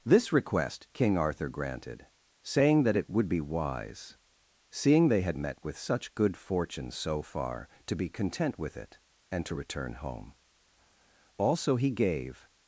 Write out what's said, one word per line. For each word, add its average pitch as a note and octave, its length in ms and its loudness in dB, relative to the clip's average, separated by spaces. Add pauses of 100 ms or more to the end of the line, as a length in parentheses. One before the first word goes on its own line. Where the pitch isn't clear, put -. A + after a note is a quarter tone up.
This F#3 300 4
request F#2+ 600 0
King G#2+ 220 2
Arthur D#2 320 0
granted, C2 600 -8 (340)
saying D3 420 4
that A2 120 4
it G2 140 0
would G2+ 200 0
be E2 120 2
wise, C#2 760 -6 (540)
seeing D3+ 380 4
they G#2+ 120 4
had F2 160 -2
met C#2+ 260 -6
with D#2 140 -6
such - 380 -6
good G#2 200 2
fortune E2 540 -4
so D2+ 320 -4
far, B1 480 -6 (160)
to G#2+ 100 -4
be F2 140 -2
content A#2 480 -2
with D#2 200 -6
it G#1 200 -14 (340)
and F2+ 140 -2
to - 80 -8
return C#2 440 -6
home. A#1+ 400 -10 (1000)
Also C3+ 380 2
he C3 160 2
gave E2 580 0 (180)